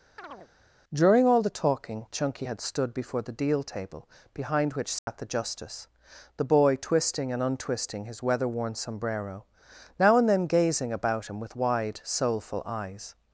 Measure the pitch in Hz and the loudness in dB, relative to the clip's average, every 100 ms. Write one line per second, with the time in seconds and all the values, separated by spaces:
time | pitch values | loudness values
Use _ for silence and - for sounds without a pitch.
0 | _ - 370 233 160 _ _ _ _ 143 | _ -18 -16 -16 -18 _ _ _ _ 4
1 | 175 226 254 240 208 - 151 135 - 110 | 6 8 6 4 2 0 0 0 -6 -10
2 | 113 - 143 - 131 110 - - 127 120 | -8 -4 -4 -4 -8 -6 -6 -4 -2 -4
3 | 123 123 117 117 143 147 135 110 92 76 | -4 -6 -6 -4 0 0 -2 -8 -8 -12
4 | - - _ - 120 151 147 139 120 - | -16 -20 _ -10 -2 0 0 -2 -6 -6
5 | - - 117 120 - - 71 - - _ | -8 -10 -4 -4 -4 -10 -12 -14 -18 _
6 | _ - - - 135 151 143 135 - 165 | _ -20 -20 -6 4 6 6 4 2 2
7 | - - 131 123 131 131 - 120 - 104 | 2 -4 -4 -2 -2 -2 -4 -4 -4 -8
8 | 110 113 123 123 127 117 113 110 - 110 | -10 -4 0 2 0 -2 -4 -4 -8 -4
9 | 117 107 101 95 - _ _ - - - | -4 -2 -4 -10 -14 _ _ -20 -20 4
10 | 190 240 233 190 175 170 170 156 123 110 | 6 6 6 2 4 4 4 0 -2 -2
11 | 113 110 107 104 110 123 123 120 110 - | 0 -2 -4 -10 -10 -2 0 2 -2 -8
12 | - - 123 113 - 101 - 113 98 98 | -8 -2 0 0 -4 -8 -6 -6 -8 -10
13 | - - _ | -16 -20 _